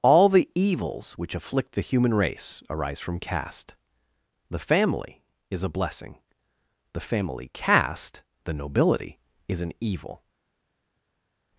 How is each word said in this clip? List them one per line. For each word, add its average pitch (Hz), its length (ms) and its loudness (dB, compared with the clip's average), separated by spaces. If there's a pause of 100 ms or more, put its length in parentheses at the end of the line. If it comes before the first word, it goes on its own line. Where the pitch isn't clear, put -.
"All 165 260 8
the 190 260 4
evils 175 600 -2
which 87 180 -6
afflict 127 380 -4
the 101 80 0
human 123 320 2
race - 560 0
arise 73 320 -4
from 87 180 -6
caste. - 560 -6 (760)
The 87 100 -4
family 160 640 0 (280)
is 90 100 -4
a 92 80 -2
blessing; 82 500 -4 (720)
the - 80 -6
family 69 520 -4
caste - 720 0 (220)
(the 85 80 -4
nobility) 73 680 0 (300)
is 85 120 -4
an 85 200 -6
evil. 95 420 -6 (1400)